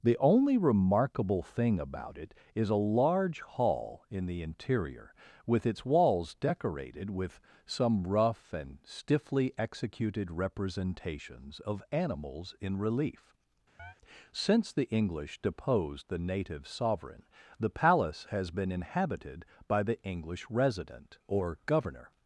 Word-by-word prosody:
The 120 0 +5
only 255 - +7
remarkable 100 - +4
thing 115 -2 +1
about 70 -3 -9
it - - -13 0.2
is 110 -1 +1
a 105 -1 +3
large 160 - +3
hall - - -1
in 95 -2 -4
the 90 -1 -5
interior, 80 - -3 0.3
with 115 -1 +2
its 110 -1 -2
walls 135 - +5
decorated 70 +9 -3
with 95 -2 -5 0.3
some 115 -7 +2
rough 110 +4 +2
and 70 -2 -9
stiffly 135 -3 0
executed 110 -3 -3
representations 90 - -5
of 105 -2 -6
animals 90 - -4
in 95 -1 -4
relief. 115 +8 -2 1.0
Since 215 +1 +3
the 140 -4 0
English 95 -10 -1
deposed 70 -2 -1
the 90 - -4
native 90 -5 -4
sovereign, - - -3 0.4
the - - +1
palace - - +4
has 95 -4 -2
been 95 +1 -2
inhabited 90 -3 -3 0.2
by 105 0 +3
the 115 +3 -2
English 90 -1 -7
resident, 125 +3 -1
or 90 -5 -1
governor. 155 - 0
100 Hz, 125 wpm, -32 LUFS, 90-120 Hz, 1.0 s, only